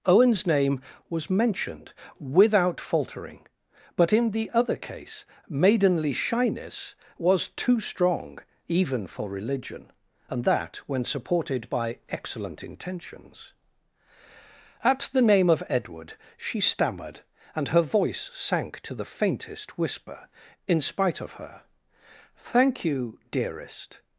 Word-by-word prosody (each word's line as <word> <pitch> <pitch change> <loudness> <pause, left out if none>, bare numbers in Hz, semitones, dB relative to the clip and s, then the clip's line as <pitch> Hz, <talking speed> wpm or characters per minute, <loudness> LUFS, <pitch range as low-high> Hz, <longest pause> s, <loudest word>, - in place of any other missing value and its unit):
Owen's 200 +1 +6
name 140 -4 +2 0.3
was 165 -2 -4
mentioned 185 - -1 0.3
without 180 +5 +4
faltering, - - -4 0.5
but 170 -1 +4
in 225 +1 +4
the 220 +1 -2
other 240 +1 +2
case, 430 -2 -11 0.2
maidenly 180 -1 +4
shyness 235 - -2 0.2
was 185 +1 +3
too 245 -1 +2
strong 180 -4 -1 0.3
even 155 - 0
for 100 +3 -7
religion, 110 +6 -6 0.4
and 125 -2 -4
that - - +1
when 130 -3 -1
supported 135 -1 -2
by 115 -1 -2
excellent - - -7
intentions. 180 -2 -11 1.3
At 265 +2 +3
the 260 -1 +3
name 200 -6 +6
of 160 - +4
Edward 80 -10 -4 0.2
she - - -4
stammered, - - +1 0.3
and 150 -3 -2
her 170 0 +6
voice 200 - 0
sank - - -2
to - - -8
the - - -8
faintest 425 - -3
whisper - - -5 0.4
in 170 -4 +3
spite 185 +5 0
of - - -9
her. - - -14 0.7
'Thank 255 -4 +2
you, 130 -7 -2
dearest - - -6
175 Hz, 120 wpm, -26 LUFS, 135-215 Hz, 1.3 s, Owen's